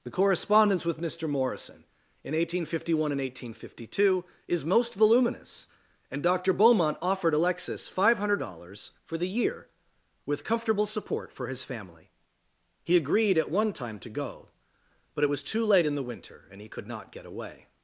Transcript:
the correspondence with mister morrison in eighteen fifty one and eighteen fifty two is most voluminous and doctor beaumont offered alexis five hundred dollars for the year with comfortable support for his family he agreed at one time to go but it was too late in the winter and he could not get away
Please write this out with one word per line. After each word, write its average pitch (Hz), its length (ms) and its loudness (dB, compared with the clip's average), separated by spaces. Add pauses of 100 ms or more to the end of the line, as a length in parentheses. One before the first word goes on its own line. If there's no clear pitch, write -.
the 120 80 -8
correspondence 202 720 4
with 165 160 -2
mister 160 280 -2
morrison 117 560 -2 (400)
in 135 100 -4
eighteen 170 320 0
fifty 165 280 -2
one 156 180 0
and 139 100 -2
eighteen 131 320 -6
fifty - 460 -8
two 190 260 2 (220)
is 165 180 0
most 214 300 2
voluminous 214 720 2 (420)
and 139 140 -4
doctor 180 300 2
beaumont 185 500 4
offered 180 320 2
alexis 156 520 0
five 208 300 2
hundred 202 220 0
dollars 92 540 -10 (120)
for - 100 -6
the 170 120 -2
year 180 400 -2 (580)
with 143 180 -2
comfortable 214 440 0
support 123 440 -4
for - 140 -6
his 123 180 -6
family 92 460 -10 (760)
he 175 140 2
agreed 180 400 2
at 143 140 0
one 202 220 0
time 110 260 -6
to - 100 -10
go 107 380 -8 (680)
but 147 100 0
it 143 60 2
was 143 160 0
too 220 220 0
late 185 200 6
in 147 100 0
the 139 80 -2
winter 98 460 -10
and 101 120 -12
he 110 80 -12
could 104 180 -8
not 110 240 -8
get 90 140 -12
away 90 400 -10 (180)